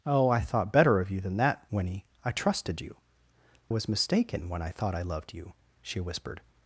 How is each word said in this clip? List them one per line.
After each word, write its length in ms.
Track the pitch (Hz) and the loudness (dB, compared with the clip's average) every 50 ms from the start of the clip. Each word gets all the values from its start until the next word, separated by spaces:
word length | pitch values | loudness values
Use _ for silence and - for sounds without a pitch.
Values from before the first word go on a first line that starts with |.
| _ | _
Oh, 240 | 151 143 135 131 127 | 2 4 4 6 6
I 100 | 120 117 | 4 2
thought 340 | - - - 113 92 101 - | 2 0 0 0 0 4 4
better 260 | 139 165 143 110 95 | 6 6 8 6 4
of 120 | 92 98 | 2 0
you 100 | 95 95 | -4 -4
than 160 | 95 95 92 | -4 -2 0
that, 300 | 104 123 143 - - - _ | 2 2 2 2 -2 -8 _
Winnie; 360 | 107 104 92 90 92 98 - _ _ _ - | -2 -2 -2 -2 -4 -8 -10 _ _ _ -6
I 60 | 123 | -4
trusted 500 | - - - 202 196 - - - 85 - | -4 0 0 0 0 0 -4 -6 -6 -6
you." 160 | 135 - - _ _ _ _ _ _ _ _ _ _ _ _ _ _ | -8 -12 -14 _ _ _ _ _ _ _ _ _ _ _ _ _ _
"was 220 | _ 113 110 - - | _ -4 -2 0 -2
mistaken 600 | 107 - - - 180 220 233 233 - 90 82 87 | 0 -2 0 2 2 0 2 0 -4 -6 -4 -4
when 120 | 87 85 | -4 -4
I 100 | 82 80 | -4 -6
thought 240 | - - 110 98 90 | -4 -2 -2 -2 -2
I 60 | 85 | -2
loved 320 | 87 87 82 78 - - - | -4 -4 -4 -6 -6 -10 -14
you," 200 | 82 80 95 - _ _ _ _ _ | -14 -14 -14 -16 _ _ _ _ _
she 180 | _ - - 95 | _ -8 -6 -6
whispered. 420 | 87 87 82 - _ - 78 - _ _ _ _ _ | -4 -4 -6 -8 _ -10 -12 -12 _ _ _ _ _